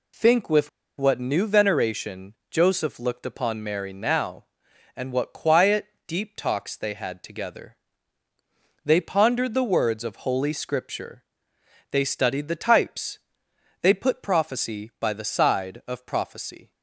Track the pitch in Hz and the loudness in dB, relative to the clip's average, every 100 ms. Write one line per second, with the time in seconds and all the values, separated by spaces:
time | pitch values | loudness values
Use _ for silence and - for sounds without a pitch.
0 | _ - 233 247 - 151 151 _ _ - | _ 2 4 4 4 2 2 _ _ 0
1 | 135 127 127 151 214 208 208 156 117 110 | 2 2 0 0 2 4 4 2 0 -2
2 | 104 92 95 _ _ 156 185 180 151 - | -8 -10 -14 _ _ 2 2 2 -4 -2
3 | 123 120 127 - 120 110 107 101 98 95 | -4 -4 -10 -4 -4 -2 -6 -6 -6 -6
4 | 113 160 104 101 _ _ _ _ _ - | -2 -2 -2 -8 _ _ _ _ _ -10
5 | 131 127 - - 160 160 196 208 - _ | -4 -2 -4 -4 2 4 4 0 -4 _
6 | - 170 208 - 135 104 - - 107 104 | -6 -6 -6 -6 -2 -2 -4 -8 -6 -6
7 | 98 90 - 104 95 87 - _ _ _ | -8 -8 -12 -8 -8 -10 -18 _ _ _
8 | _ _ _ _ _ _ _ _ 143 165 | _ _ _ _ _ _ _ _ 2 2
9 | 175 196 226 247 254 233 247 175 120 110 | 2 2 4 2 -2 0 2 2 2 0
10 | 113 - - 127 147 156 - 135 - - | -6 -6 -2 0 0 -4 -4 -4 -4 -12
11 | 101 117 _ _ _ _ _ _ _ 139 | -12 -14 _ _ _ _ _ _ _ -2
12 | 135 - 127 135 147 165 - 220 131 - | -2 0 0 0 -4 -4 4 4 4 -8
13 | - - _ _ _ _ _ _ 185 190 | -12 -14 _ _ _ _ _ _ 2 2
14 | 262 - - 175 156 127 - 104 107 _ | 0 -2 0 0 0 -6 -6 -6 -8 _
15 | 110 104 107 - 147 101 95 104 - 123 | -4 -4 -6 0 2 2 -4 -10 -10 -10
16 | - 123 98 - - - - _ | -4 -4 -4 -8 -14 -16 -20 _